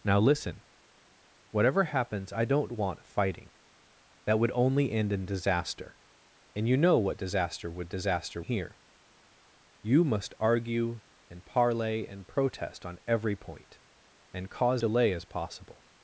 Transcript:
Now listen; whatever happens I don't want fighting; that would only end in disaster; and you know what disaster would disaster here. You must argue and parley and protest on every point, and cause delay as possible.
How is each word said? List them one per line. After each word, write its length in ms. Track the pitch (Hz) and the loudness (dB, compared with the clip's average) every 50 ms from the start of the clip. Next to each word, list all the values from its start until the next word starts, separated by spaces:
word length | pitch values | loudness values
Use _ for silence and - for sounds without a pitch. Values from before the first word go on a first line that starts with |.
| - | 2
Now 160 | 104 101 101 | 4 4 6
listen; 440 | 107 131 147 - - 92 80 - - _ _ _ _ _ _ _ _ _ _ _ _ _ _ _ _ _ | 6 4 4 2 -2 -10 -10 -10 -18 _ _ _ _ _ _ _ _ _ _ _ _ _ _ _ _ _
whatever 340 | - 107 107 127 147 190 185 | 0 2 2 4 4 2 0
happens 480 | 143 - 135 120 - 110 101 98 - 98 | 0 0 -2 -2 -2 -4 -6 -6 -6 -2
I 120 | 110 117 | -2 0
don't 260 | 117 135 147 123 98 | 2 2 0 0 -2
want 340 | 120 107 104 95 82 - - | -2 -2 -2 -2 -4 -6 -14
fighting; 460 | - - - 101 98 87 - - - _ _ _ _ _ _ _ _ _ _ _ _ _ _ _ | -6 0 0 0 0 -2 -6 -12 -20 _ _ _ _ _ _ _ _ _ _ _ _ _ _ _
that 140 | 107 107 110 | 0 2 2
would 120 | 113 117 | 2 2
only 400 | - 123 123 131 135 143 143 - | 2 2 2 2 4 2 0 2
end 220 | - 110 107 101 101 | 2 0 0 0 0
in 120 | 95 95 | -2 -2
disaster; 760 | 87 101 95 - 98 90 87 85 - - - 73 - - _ _ _ _ _ _ _ _ _ _ _ _ | -4 -6 -2 0 2 2 2 0 -4 -8 -10 -12 -16 -16 _ _ _ _ _ _ _ _ _ _ _ _
and 120 | 107 110 | -2 2
you 80 | 117 127 | 2 4
know 220 | 135 160 180 170 | 4 6 6 4
what 200 | 123 101 95 80 | 4 4 2 0
disaster 520 | - 95 92 98 95 87 82 - - - 85 | -2 -4 -2 0 0 0 0 -4 -8 -8 -8
would 240 | 85 87 87 87 | -6 -6 -8 -6
disaster 520 | - 92 90 101 90 87 - - - 87 | -6 -2 0 0 0 0 -2 -6 -10 -8
here. 380 | 82 - 127 101 87 - - - _ _ _ _ _ _ _ _ _ _ _ _ _ _ _ _ _ _ _ _ | -6 -4 -4 -4 -4 -6 -12 -20 _ _ _ _ _ _ _ _ _ _ _ _ _ _ _ _ _ _ _ _
You 220 | - 107 123 160 175 | 0 2 4 4 4
must 300 | 147 117 98 - - - _ | 4 0 -2 -4 -8 -6 _
argue 600 | 110 113 120 120 117 117 117 117 117 117 117 113 _ _ _ _ _ _ | 0 2 2 0 -2 -2 -2 -2 -2 -2 -4 -8 _ _ _ _ _ _
and 140 | - 90 - | -18 -18 -18
parley 640 | - - 127 123 120 117 117 113 110 110 113 - | -2 0 2 2 2 2 0 -2 -2 -2 -4 -6
and 200 | - 101 98 95 | -8 -10 -14 -14
protest 580 | - - 139 139 131 - - - - - - - | -4 0 0 0 0 0 -4 -8 -8 -8 -12 -12
on 140 | 90 90 - _ | -12 -12 -10 _
every 300 | - 117 110 107 110 101 | 0 0 0 0 -2 -4
point, 440 | 98 - - 78 - - _ - - _ _ _ _ _ _ _ _ _ _ | -4 -6 -14 -16 -16 -18 _ -20 -20 _ _ _ _ _ _ _ _ _ _
and 180 | - 92 92 92 | -10 -10 -8 -8
cause 340 | - - 127 123 131 123 | -2 0 2 2 2 2
delay 340 | 113 107 110 120 123 107 | 0 0 2 4 2 2
as 120 | 92 85 - | 2 -2 -6
possible. 600 | _ - 87 82 - - - - - - - _ _ _ _ | _ -6 -6 -6 -6 -10 -16 -18 -20 -20 -20 _ _ _ _